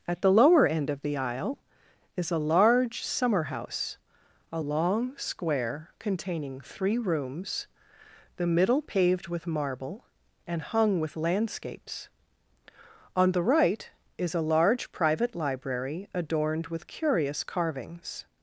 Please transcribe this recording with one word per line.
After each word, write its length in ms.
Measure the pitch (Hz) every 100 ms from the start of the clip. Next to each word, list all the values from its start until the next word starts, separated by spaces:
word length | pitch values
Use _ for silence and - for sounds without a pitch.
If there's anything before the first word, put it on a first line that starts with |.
| -
At 140 | 175
the 100 | 190
lower 340 | 196 285 349
end 240 | 160 160 143
of 120 | 143
the 140 | 147
aisle 440 | 143 127 123 180 285 _ _ _ _ _ -
is 140 | 170
a 60 | 165
large 640 | 151 165 220 247 247 -
summer 380 | - - 247 202
house, 540 | 135 127 - - - - _ _ _ _ _
a 80 | 165
long 600 | 147 151 175 214 254 285
square 720 | - - 165 143 117 147 160 _
containing 640 | 214 190 185 170 139 135
three 360 | - - 196 233
rooms, 720 | 214 156 131 143 202 - - _ _ - - - _ -
the 100 | 175
middle 340 | 170 190 269
paved 460 | - 196 180 180 -
with 180 | 170
marble 600 | 175 156 143 127 135 214 _ _ _ _ -
and 140 | 170
hung 380 | 143 226 220 185
with 160 | 156 160
landscapes. 920 | 160 190 220 - 127 - - - - _ _ _ _ _ - - - - -
On 180 | - 185
the 100 | 180
right 460 | 175 311 175 214 - _ _ -
is 160 | 175
a 80 | 170
large 500 | 156 160 175 240 -
private 440 | - 156 156 240
library 760 | 175 151 135 135 123 131 160 202
adorned 560 | 180 160 156 156 156 165
with 180 | 165 -
curious 560 | - 311 202 143 -
carvings. 840 | - 185 165 135 104 170 - - - _